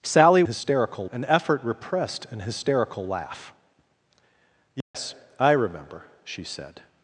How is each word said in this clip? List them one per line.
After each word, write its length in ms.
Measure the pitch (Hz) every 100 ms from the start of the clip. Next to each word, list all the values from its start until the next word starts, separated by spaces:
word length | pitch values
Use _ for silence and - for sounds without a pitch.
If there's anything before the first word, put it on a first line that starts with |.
Sally 400 | - 165 160 185
hysterical 640 | 170 113 - 139 110 - 92
an 140 | 123
effort 380 | - 160 - 143
repressed 640 | 120 113 - 185 143 - -
an 100 | 110
hysterical 640 | 101 110 - 135 110 -
laugh. 480 | 95 92 - - - _ _ _ _ _ _ _ _ _ _ _ _
"Yes, 400 | - - - - - _ -
I 120 | 135
remember," 520 | 147 104 80 71 82 - _
she 200 | - -
said. 380 | 87 - 71 82 _ _